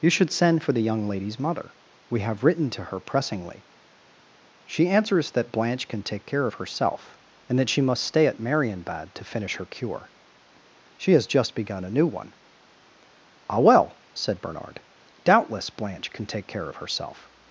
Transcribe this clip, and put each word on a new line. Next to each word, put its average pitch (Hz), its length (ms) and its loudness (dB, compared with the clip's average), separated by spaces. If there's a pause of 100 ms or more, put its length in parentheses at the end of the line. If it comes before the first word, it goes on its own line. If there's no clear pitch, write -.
"You 160 80 4
should 175 220 2
send 165 320 4
for 139 100 0
the 120 80 2
young 110 260 0
lady's 101 300 -4
mother." 151 380 -6 (340)
"We 117 120 0
have 107 220 -2
written 156 280 4
to 92 140 -10
her 95 140 -6
pressingly. - 640 -6 (1000)
She - 220 2
answers 196 440 2
that 120 200 0
Blanche 120 380 -2
can 107 120 -6
take 101 240 -8
care 139 220 -2
of 110 100 -4
herself, - 640 -4 (300)
and 127 100 2
that 131 120 2
she 147 100 2
must 127 240 0
stay 156 220 4
at 117 120 0
Marienbad 95 760 -4
to - 160 -14
finish 101 240 -6
her 90 100 -10
cure. - 460 -10 (840)
She - 180 4
has 131 120 6
just - 300 0
begun 98 300 -6
a 92 60 -8
new 139 140 4
one." 110 300 -6 (1120)
"Ah 104 120 0
well," - 420 6 (100)
said - 300 -4
Bernard, - 380 -10 (440)
"doubtless 175 460 4
Blanche 95 420 -10
can 107 140 -8
take 104 200 -8
care 85 220 -8
of 69 80 -10
herself." - 540 -10 (220)